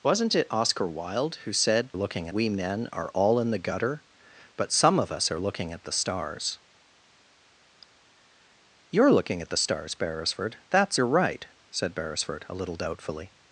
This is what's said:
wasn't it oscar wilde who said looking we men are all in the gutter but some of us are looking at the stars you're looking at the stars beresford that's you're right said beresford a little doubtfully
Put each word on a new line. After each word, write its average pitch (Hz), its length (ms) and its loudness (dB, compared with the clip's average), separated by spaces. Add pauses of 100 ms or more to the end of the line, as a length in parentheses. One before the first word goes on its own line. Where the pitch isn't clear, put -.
wasn't 208 300 2
it 180 160 2
oscar 110 400 0
wilde 92 460 -4 (100)
who 107 80 -6
said 113 420 2
looking 92 360 -4
we 110 180 2
men 98 440 -2
are 82 200 -4
all 110 280 4
in 117 100 0
the 104 80 0
gutter 113 440 -2 (520)
but - 160 -2
some 170 260 6
of 107 140 0
us 80 220 -2
are 80 60 -2
looking 90 340 -4
at 85 100 -12
the - 80 -10
stars - 720 -4 (2250)
you're 247 220 6
looking 95 300 2
at 82 80 -8
the 87 80 -2
stars 78 380 -2
beresford 85 640 -4 (100)
that's - 280 2
you're 127 180 2
right 151 300 0 (240)
said - 240 -4
beresford 78 560 -6
a 92 60 -8
little 90 220 -6
doubtfully 82 540 -6 (200)